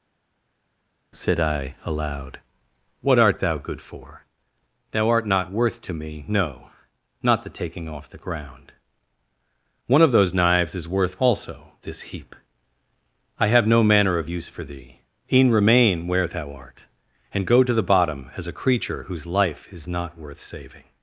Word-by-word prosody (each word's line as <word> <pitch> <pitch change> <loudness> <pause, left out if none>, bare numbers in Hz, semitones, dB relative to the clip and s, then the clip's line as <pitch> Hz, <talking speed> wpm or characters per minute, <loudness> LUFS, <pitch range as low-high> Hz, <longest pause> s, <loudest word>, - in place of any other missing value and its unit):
said - - -1
I, 75 -5 -2
aloud, 75 -4 -6 0.6
"what - - +4
art - - +5
thou - - -1
good - - -9
for? - - -16 0.6
Thou 110 +1 0
art 115 -2 +2
not 95 -1 0
worth 120 +2 -1
to 95 - -7
me, 75 -1 -9
no, 95 -10 -2 0.5
not - - +2
the - - -10
taking 85 -1 -8
off 75 -2 -11
the - - -16
ground; 75 -7 -10 1.1
one 140 +6 +5
of 165 - +7
those 100 -7 +3
knives 90 -2 +3
is 85 -3 -6
worth 95 0 -1
also 125 -5 -1
this - - -6
heap; - - -12 1.0
I 105 - +2
have 115 -1 +4
no 115 0 +5
manner 105 -4 +4
of 80 0 -4
use 85 0 -6
for 85 - -10
thee, 70 -4 -16 0.3
e'en 130 0 +6
remain 110 -5 +4
where 90 0 +1
thou 80 -5 -8
art, 70 -2 -18 0.5
and 95 -2 -2
go 125 +2 +6
to 125 -1 0
the 115 - +2
bottom 80 - +1
as 90 -2 -6
a 85 - -9
creature 130 -3 -1
whose 85 -6 -8
life 90 -2 -1
is 85 -1 -11
not 85 -1 -5
worth 75 -3 -14
saving." - - -12
90 Hz, 165 wpm, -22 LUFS, 80-105 Hz, 1.1 s, of